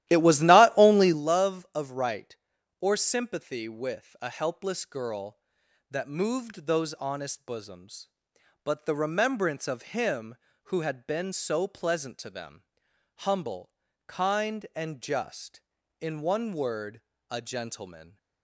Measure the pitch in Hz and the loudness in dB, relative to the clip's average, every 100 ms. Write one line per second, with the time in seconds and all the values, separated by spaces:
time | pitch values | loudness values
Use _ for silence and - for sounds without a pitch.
0 | _ 170 165 143 165 185 226 - 214 208 | _ 6 8 6 10 10 10 8 8 8
1 | 185 156 147 175 196 185 - 151 139 127 | 6 4 2 2 2 -4 -8 -8 -6 -4
2 | 123 104 - - _ _ _ _ 185 208 | -4 -4 -12 -20 _ _ _ _ -2 0
3 | - 247 240 170 - 123 113 110 127 110 | 0 -2 -4 -8 -8 -8 -8 -6 -8 -8
4 | - - 123 - 156 170 190 180 - 139 | -12 -12 -10 -4 -4 -4 -6 -6 -8 -8
5 | 120 104 101 _ _ _ _ _ _ 135 | -6 -6 -10 _ _ _ _ _ _ -8
6 | 123 147 208 254 233 202 147 160 160 156 | -6 -4 -2 -2 -6 -12 0 0 0 -6
7 | 139 143 143 - - 117 101 90 95 - | -6 -6 -8 -10 -10 -10 -10 -18 -18 -20
8 | - _ _ _ _ _ - 151 - 147 | -20 _ _ _ _ _ -6 -4 -2 -2
9 | 151 175 247 254 180 139 - 123 - 220 | -2 0 0 0 -2 -2 -6 -8 -8 -4
10 | 226 131 110 117 _ _ - 185 156 131 | -2 -4 -8 -18 _ _ -6 -4 -4 -6
11 | - 156 190 185 - 160 190 - 170 170 | -6 -6 -4 -8 -2 -2 -2 -4 -4 -2
12 | 135 - 87 92 78 73 _ _ _ _ | -6 -14 -14 -14 -16 -20 _ _ _ _
13 | _ _ 196 196 127 92 - _ _ _ | _ _ -2 -2 -2 -10 -14 _ _ _
14 | - - 185 208 214 214 185 160 160 135 | -18 -4 0 0 -2 -8 -10 -8 -8 -8
15 | - 139 98 - - - _ _ _ _ | -4 -4 -4 -12 -18 -20 _ _ _ _
16 | 160 156 156 208 233 165 127 110 104 113 | -8 -4 -2 -2 -4 -4 -4 -4 -8 -14
17 | _ _ _ 120 117 123 117 - 98 82 | _ _ _ -10 -8 -8 -8 -12 -14 -16
18 | 82 104 _ _ | -20 _ _ _